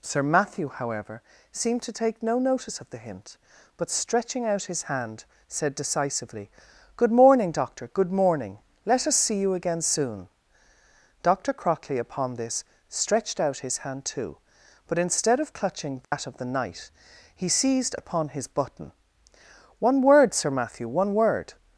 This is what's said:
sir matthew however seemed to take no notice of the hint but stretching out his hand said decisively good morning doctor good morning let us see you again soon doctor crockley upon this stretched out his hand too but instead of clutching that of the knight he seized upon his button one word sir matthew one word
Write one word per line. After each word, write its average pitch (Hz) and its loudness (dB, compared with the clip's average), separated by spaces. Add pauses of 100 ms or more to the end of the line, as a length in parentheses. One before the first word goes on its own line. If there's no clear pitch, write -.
sir - -2
matthew 170 2
however 113 -8 (300)
seemed 240 -4
to - -10
take 226 -4
no 226 0
notice 254 -2
of - -16
the - -12
hint 107 -14 (400)
but - -6
stretching - -2
out 202 -2
his 175 -6
hand 117 -6 (240)
said 143 -4
decisively 135 -4 (460)
good 233 2
morning 247 8
doctor 131 -4
good 185 0
morning 156 0 (260)
let 254 2
us - 2
see 202 0
you 190 2
again 175 -2
soon 113 -2 (920)
doctor 190 2
crockley 147 -2
upon 127 -4
this 117 -6 (240)
stretched - -2
out 143 0
his 127 -6
hand 135 -10
too 92 -6 (500)
but 165 0
instead 220 2
of 294 -4
clutching 143 -6
that - -6
of 131 -14
the 127 -8
knight 123 -6 (440)
he 180 -4
seized 262 0
upon 156 -4
his 139 -8
button - -6 (880)
one 262 4
word 277 8
sir - 0
matthew 120 -4
one 185 0
word 196 2 (220)